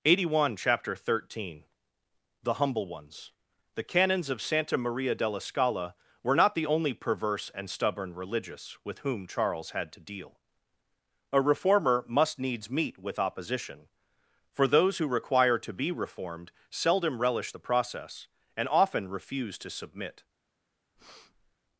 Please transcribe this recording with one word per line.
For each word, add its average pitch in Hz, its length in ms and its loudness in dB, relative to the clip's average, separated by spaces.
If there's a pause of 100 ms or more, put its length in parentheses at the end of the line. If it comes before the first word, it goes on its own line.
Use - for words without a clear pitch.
Eighty 165 340 4
one 139 180 2
CHAPTER 113 400 0
thirteen 95 680 -4 (760)
THE 117 140 -2
HUMBLE 117 320 0
ONES 76 460 -14 (420)
THE 113 80 -6
Canons 185 480 0
of 117 100 -2
Santa 156 340 0
Maria 123 380 0
della 107 260 0
Scala 101 540 -2 (300)
were 127 120 2
not 190 200 4
the 160 100 -2
only 156 300 2
perverse 104 580 -2
and 98 160 -8
stubborn 95 460 -2
religious 92 680 -6
with 104 160 -6
whom 107 280 -4
Charles 92 440 -2
had 90 200 -4
to - 80 -20
deal. 92 400 -12 (920)
A 139 80 6
reformer 147 680 4
must 131 320 2
needs 123 280 -4
meet 131 300 -2
with 95 220 -4
opposition, 92 720 -4 (600)
for 135 160 2
those 175 300 4
who 151 140 0
require 127 500 4
to 110 140 -8
be 135 180 -4
reformed 92 600 -8 (180)
seldom 165 500 0
relish 120 300 0
the - 100 -14
process, 120 680 -4 (260)
and 120 140 -4
often 143 400 2
refuse 101 480 -6
to - 140 -12
submit. 87 540 -10 (1600)